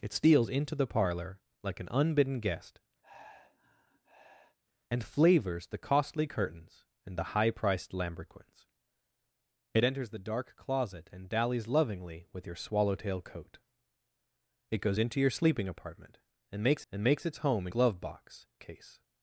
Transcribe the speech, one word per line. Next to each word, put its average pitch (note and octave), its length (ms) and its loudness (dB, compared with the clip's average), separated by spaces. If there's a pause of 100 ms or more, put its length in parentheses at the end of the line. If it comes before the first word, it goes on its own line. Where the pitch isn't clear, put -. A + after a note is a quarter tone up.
It - 120 -6
steals C#3+ 360 6
into C#3+ 240 -2
the C#3 140 0
parlor, F2+ 540 0 (200)
like G2 180 -4
an F2+ 120 -8
unbidden C#3 480 2
guest, F#2+ 400 -4 (2000)
and B2+ 140 -2
flavors C3 640 2
the G#2 120 -10
costly D3 480 0
curtains E2+ 600 -6 (180)
and F#2 140 -8
the - 160 -6
high A2 160 4
priced G2 420 0
lambrequins. F2 760 -8 (1080)
It A2+ 100 6
enters C3 260 -2
the G#2+ 80 -10
dark G#2+ 380 -6
closet A2 560 -4
and F#2 180 -14
dallies A#2 380 0
lovingly F#2+ 640 -2
with F#2 140 -10
your F2 100 -8
swallowtail G2+ 640 0
coat. - 380 -14 (1120)
It G#2+ 100 -2
goes G2+ 180 0
into A#2 240 0
your C3+ 100 4
sleeping C#3 380 0
apartment, F2 500 -14 (340)
and G#2 100 -4
makes C#3 300 0
and G2+ 100 -4
makes C#3+ 240 2
its E3 120 -4
home A2+ 280 0
in F2+ 80 -6
glove G#2+ 340 2
box - 440 -12 (140)
case. - 420 -18 (220)